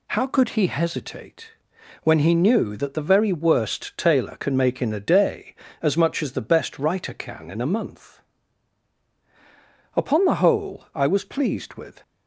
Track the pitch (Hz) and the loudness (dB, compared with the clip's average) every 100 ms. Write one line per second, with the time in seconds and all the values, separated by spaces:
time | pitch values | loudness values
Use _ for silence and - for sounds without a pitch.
0 | _ - 262 - 254 - 175 - 165 123 | _ -4 0 0 0 0 0 0 -4 -4
1 | - - - - - _ _ _ - - | -10 -14 -16 -20 -20 _ _ _ -20 -4
2 | - 160 156 170 190 247 107 107 139 151 | 2 4 4 4 4 4 0 -4 -4 -4
3 | 151 196 214 165 165 139 110 - - - | 2 2 2 0 2 2 0 -6 -12 -2
4 | 170 143 98 - - 131 127 127 120 107 | 2 2 0 -6 -2 2 0 0 -4 -2
5 | 104 185 165 78 - _ - - 156 151 | 2 2 2 -4 -16 _ -20 -4 -2 2
6 | 165 - 139 131 113 165 - - 147 185 | 0 0 -4 -6 0 0 0 -4 -4 -2
7 | - - - 120 78 104 131 220 123 78 | -8 -10 -12 -12 -10 -4 -2 -2 -4 -12
8 | - - _ _ _ _ _ _ _ _ | -20 -20 _ _ _ _ _ _ _ _
9 | _ _ _ _ - _ _ _ _ - | _ _ _ _ -20 _ _ _ _ -4
10 | - 311 381 165 170 117 78 - - - | 0 2 2 4 2 2 -2 -10 -12 -2
11 | 143 196 - - 254 104 - - 76 - | 0 0 -2 -4 -2 -2 -8 -14 -14 -16
12 | _ _ | _ _